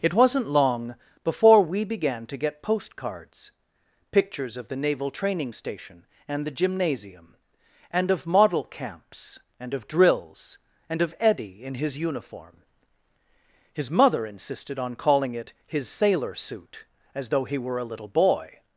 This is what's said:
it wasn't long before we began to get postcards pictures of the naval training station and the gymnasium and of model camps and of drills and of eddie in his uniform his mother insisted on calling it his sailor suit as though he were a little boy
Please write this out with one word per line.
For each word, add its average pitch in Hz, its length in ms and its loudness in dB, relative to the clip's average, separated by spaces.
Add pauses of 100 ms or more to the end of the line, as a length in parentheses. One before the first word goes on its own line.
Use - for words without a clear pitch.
it 165 140 0
wasn't 247 340 4
long 123 460 0 (280)
before 220 380 8
we 185 220 -2
began 156 420 -4
to 135 120 -10
get 147 260 -6
postcards 110 880 -6 (600)
pictures 139 460 0
of 120 100 -12
the 131 80 -8
naval 139 360 -2
training 170 420 -4
station 95 520 -10 (240)
and 147 160 -4
the 147 60 -4
gymnasium 135 840 -4 (560)
and 180 180 0
of 185 160 0
model 180 380 4
camps - 760 -6 (220)
and 123 120 -6
of 131 140 -6
drills 131 720 2 (300)
and 160 120 -4
of 165 200 0
eddie 117 420 0
in 131 140 -6
his 135 200 -2
uniform 113 680 -8 (1080)
his 143 160 -4
mother 165 380 4
insisted 120 540 -6
on 123 160 -6
calling 135 400 2
it 117 160 -10 (160)
his 143 220 -2
sailor 147 460 2
suit - 500 -6 (280)
as 135 140 -6
though 135 160 0
he 139 140 -4
were 123 200 -4
a 120 120 -6
little 110 180 -10
boy 110 520 2 (160)